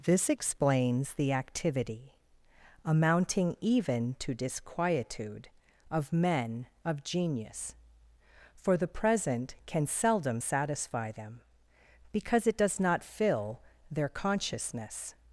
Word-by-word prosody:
This 180 - +5
explains 135 - +2
the 140 -3 +1
activity, 130 -2 -2 0.7
amounting 165 +3 +4
even 130 - +2
to 140 - -4
disquietude, 125 -4 -3 0.4
of 160 -1 -2
men 125 -9 +1 0.2
of 160 -4 -3
genius, 145 - -3 0.8
for 185 -2 +3
the 180 0 0
present 155 - +1
can 155 -3 0
seldom 150 - +2
satisfy 135 -4 -1
them, 110 +2 -14 0.7
because 215 +2 +2
it 220 - +4
does 205 -3 +3
not 175 -3 +3
fill 125 - -1 0.3
their 150 -2 -1
consciousness. 195 - -3
150 Hz, 100 wpm, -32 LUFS, 125-180 Hz, 0.8 s, This